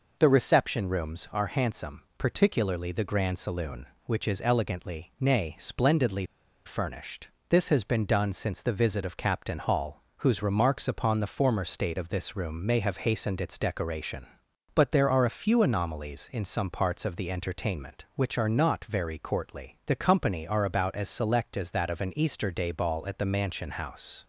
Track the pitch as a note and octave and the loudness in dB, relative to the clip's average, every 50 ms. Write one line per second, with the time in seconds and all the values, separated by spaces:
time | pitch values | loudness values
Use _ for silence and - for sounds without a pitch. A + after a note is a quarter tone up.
0 | _ _ _ _ D#3+ C#3+ C3 C3 - - E3 C#3 - - - B2 G2+ F2+ F#2 F2 | _ _ _ _ 6 8 8 8 8 8 6 6 6 4 -2 -2 0 0 0 0
1 | D#2+ D#2 D#2+ D#2+ - - - G#2 G#2 F#2+ - C#3 B2+ A#2 A2 - - D2 C#2+ - | 0 -2 -4 -6 -8 -4 -2 -2 -2 0 0 0 -2 0 -2 -4 -8 -8 -10 -14
2 | _ _ _ _ - B2 _ - G3+ G#3 - - G#2 F#2+ F2+ E2+ F2 F2 F2 A2 | _ _ _ _ -2 -2 _ 4 2 4 4 0 0 0 0 -2 -2 -4 -2 -2
3 | G#2 - G#2 G2+ F#2+ F#2 F2+ - - - F2+ F2 E2 C#2+ - - - - _ _ | -2 0 0 0 2 0 0 -2 -2 -4 -2 -2 -4 -4 -6 -10 -12 -16 _ _
4 | _ - A#2 G#2+ - A2+ G2 F#2 - A#2+ B2 A#2+ G#2 - G2 F2 - G2 E2+ D#2 | _ -2 -2 0 0 -2 -2 0 0 2 2 2 2 0 -2 -4 -4 -6 -8 -8
5 | E2 - _ _ C3 C3+ C3+ A2 F2 D#2+ - - - - - - A#2+ C#3 D#3+ D#3 | -8 -14 _ _ 2 2 2 2 0 -2 -6 -6 -6 -6 -2 2 2 4 4 4
6 | C3 G#2+ F#2 G2 F#2 - _ _ _ _ _ _ _ - - - G2 E2 - - | 2 0 0 -2 -6 -6 _ _ _ _ _ _ _ -8 -4 -4 -4 -4 -4 -10
7 | - - - - - - _ _ _ _ - F3+ - - D3+ B2 G#2 - A#2+ A2+ | -12 -12 -12 -14 -14 -20 _ _ _ _ 2 4 4 4 2 2 2 0 0 0
8 | G#2+ - A2+ G2+ G#2 G2+ F#2 - - G#2+ F#2 - - B2 G#2 F#2+ A#2 A2 F#2+ G2+ | 2 2 2 2 2 0 -2 -2 -2 -4 -4 -2 -4 -4 2 2 2 2 2 0
9 | F2+ F2+ - - - G#2 F#2 - - - E2+ D#2 - - G2+ D#2+ C#2+ C#2+ - - | -4 -4 -8 -2 0 0 0 0 -4 -6 -6 -4 0 0 0 0 0 -4 -10 -14
10 | _ _ _ _ - C3+ A2+ - G#2 G2+ G2 G#2 A#2 C3 C3+ - - - A#2 - | _ _ _ _ 0 2 2 2 0 0 2 4 4 2 2 0 -2 -4 -2 0
11 | - A2+ G#2+ G#2+ G#2+ - - - C#3 C3 A#2 G2+ F2 - - - G#2 F2 E2 F#2 | 0 2 2 2 0 -2 -2 0 2 2 2 2 0 -2 -2 -2 -2 -2 -2 -4
12 | E2+ D#2+ - F#2+ - - - G2 F2+ D#2+ D#2 E2 F2+ G#2+ A#2+ A#2 F#2+ G2+ F#2+ - | -4 -2 -4 -4 -4 -4 -4 -4 -4 -4 -4 -4 -2 0 0 2 0 0 -4 -2
13 | - A2+ A2 - - A2 F#2+ E2+ F2+ - - - - F#2 - - F2+ E2 D#2+ D#2 | -2 0 0 2 0 -2 -2 -2 -4 -6 -4 -2 -2 -2 -2 -2 -4 -4 -4 -4
14 | D#2 - - C#2 B1+ - - _ _ _ _ _ _ _ _ - C#3+ - - C#3+ | -6 -8 -8 -10 -12 -16 -20 _ _ _ _ _ _ _ _ 2 4 4 4 2
15 | C#3 - C3 C3 B2 A#2 - - - G#3 A#3 A#3+ G#3+ C#3+ A2 F#2 F2 E2 D#2+ D2+ | 4 4 4 4 4 2 0 -2 2 2 4 4 4 4 4 2 0 -2 -4 -6
16 | D2+ D2 C#2 - - - - A#2+ G2+ - - A#2+ G2 F2+ - - G2 F2+ F2 - | -8 -8 -8 -10 -10 -6 -4 -4 -2 0 0 0 -2 -2 0 0 0 0 0 -2
17 | - G#2 F2 F#2 F#2+ E2+ F#2 F2 - F#2 F2+ - - A2+ F#2 D2+ C2+ - - - | -4 -4 -4 -4 -4 -4 -4 -4 -4 -4 -6 -2 -2 -2 -2 -4 -8 -12 -14 -18
18 | - _ _ - C3+ - - B2+ A2+ A2 A2 B2 D#3 E3 A2 - - - G#2+ G2 | -20 _ _ -2 -2 0 0 0 0 2 2 2 2 2 0 -2 -4 -4 -2 -2
19 | F2 E2 D#2+ D#2 - - - F#2 D#2+ - - D2 C2 - _ _ _ - C3 - | -2 -2 -6 -8 -4 -4 -4 -4 -4 -6 -12 -14 -14 -14 _ _ _ -4 -2 0
20 | - - F#3+ F3 - B2 F#2 E2 D#2+ E2+ G#2 G#2+ G2+ F#2+ F2+ G2 F#2 F#2+ - G2+ | 4 4 4 4 2 0 -2 -2 -4 -2 0 0 0 2 0 0 0 0 -2 -2
21 | G2+ - - - A#2 G#2+ A#2 A#2+ - _ - G#2+ F2+ - - F#2+ F2 E2+ E2+ D#2+ | -2 -2 0 0 0 2 2 0 0 _ -6 -6 -6 -2 -2 -2 -2 -2 -2 -4
22 | G2+ F#2 - D3 D#3 D3 - - - G2 F2 - F2 E2+ D#2+ - F#2 E2+ D#2+ D#2+ | -4 -4 0 0 0 0 0 -2 -4 -4 -2 -2 -2 -2 -2 -2 0 0 0 -2
23 | - G2 G2 - G2+ G2 G2 G2+ G2+ F#2+ - - F2 D2 - - - C2+ - - | -4 -6 -4 -2 -2 0 0 0 0 -2 -2 -4 -6 -6 -6 -8 -8 -8 -8 -8
24 | - - - - - | -8 -8 -8 -10 -12